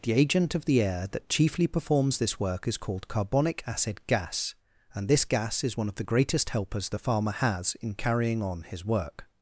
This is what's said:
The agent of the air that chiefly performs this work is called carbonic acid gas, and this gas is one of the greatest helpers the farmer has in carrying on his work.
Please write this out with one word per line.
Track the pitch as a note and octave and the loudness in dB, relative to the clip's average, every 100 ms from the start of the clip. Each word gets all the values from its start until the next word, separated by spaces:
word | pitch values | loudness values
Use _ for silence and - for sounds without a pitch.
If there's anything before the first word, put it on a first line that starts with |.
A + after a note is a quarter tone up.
The | A#2 | 2
agent | A2+ D3 F#3 F3 | 4 4 4 2
of | E3 | 0
the | - B2+ | 2 4
air | G2+ F2+ G2 | 4 -2 -4
that | - - | -6 -4
chiefly | - D#3 - E3+ | 2 2 4 0
performs | E3+ - D3 C3+ - | 0 2 2 4 2
this | A#2 - | 2 0
work | G2 F#2 - | -2 -2 -4
is | - | -4
called | - F#2+ - | -4 -6 -4
carbonic | A2+ G2+ C3+ D#3 - - | -4 0 0 0 -4 -6
acid | A2 - G2 - | -2 -2 -4 -2
gas, | A#2 B2+ - - - _ _ _ | -2 0 -4 -4 -8 _ _ _
and | G2+ G2 | -8 2
this | D3 | 4
gas | - A#2+ A2 - | 4 0 0 -2
is | C3 A2 | -2 -2
one | G#2 | -4
of | - | -4
the | |
greatest | G2+ A#2 C#3 - - | 0 2 2 2 0
helpers | A2+ G2 G#2 - | 0 -2 -4 -4
the | G2+ | -4
farmer | - A2 G#2+ | 0 0 0
has | - B2 F#2 F2+ - | 0 -2 0 -2 -2
in | A2+ G2+ | -8 -4
carrying | A#2+ A#2 A#2 A2+ | 0 0 0 -2
on | G2 F2 | -4 -6
his | E2 E2+ F#2+ | -8 -10 -2
work. | A2 D#2 - - _ | -2 -2 -12 -20 _